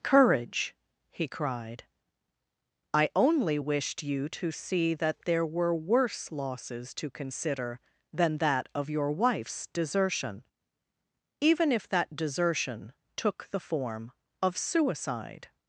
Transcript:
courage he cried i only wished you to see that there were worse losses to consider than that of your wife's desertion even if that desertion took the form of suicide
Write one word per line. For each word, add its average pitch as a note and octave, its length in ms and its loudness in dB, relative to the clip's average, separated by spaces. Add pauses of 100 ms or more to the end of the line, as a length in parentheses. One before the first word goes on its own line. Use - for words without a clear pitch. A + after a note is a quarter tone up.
courage F#3+ 720 4 (340)
he - 180 -4
cried A#2 560 -6 (1080)
i D3+ 220 4
only G#3 440 4
wished D3 440 -2
you C#3+ 280 -2
to - 200 -4
see E3 440 -2
that D#3 320 -2
there E3 200 2
were E3+ 280 0
worse G3+ 580 0
losses B2+ 640 -6
to D3 160 -6
consider C3 680 -6 (320)
than D#3 260 0
that C#3+ 360 2
of C#3+ 160 -2
your D3 220 0
wife's F3 560 0
desertion E3 760 -2 (960)
even D#4 320 4
if A3+ 160 0
that F3 280 0
desertion C#3+ 760 -2 (240)
took - 340 -2
the F#3+ 100 -2
form A#2 520 -4 (300)
of F#3 160 0
suicide D3 920 -2 (200)